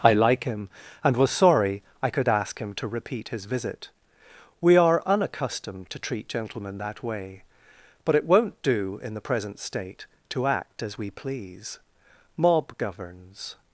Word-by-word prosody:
I 115 - +9
like 115 +6 +4
him, 105 -6 -5 0.3
and 140 -4 +4
was 135 +1 +4
sorry 105 - +5 0.2
I - - +1
could 135 -4 -1
ask 105 -3 +1
him 105 -2 -7
to - - -5
repeat 115 0 -7
his 110 -4 -7
visit. 125 +3 -5 0.7
We 175 +1 +8
are 170 -1 +6
unaccustomed 135 - -2
to - - -8
treat 115 -3 -5
gentlemen 105 -3 -6
that 105 +1 -8
way; 95 -5 -7 0.6
but 160 - +4
it 150 - +3
won't 195 +6 +4
do 105 -7 0
in 120 -3 -7
the 105 - -8
present 105 -3 -3
state 95 0 -8 0.2
to 130 +2 -1
act 140 - -2
as 110 -2 -7
we 105 -3 -7
please. 100 -5 -9 0.6
Mob 165 -2 +3
governs. 90 -1 -9
115 Hz, 160 wpm, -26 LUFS, 100-135 Hz, 0.7 s, I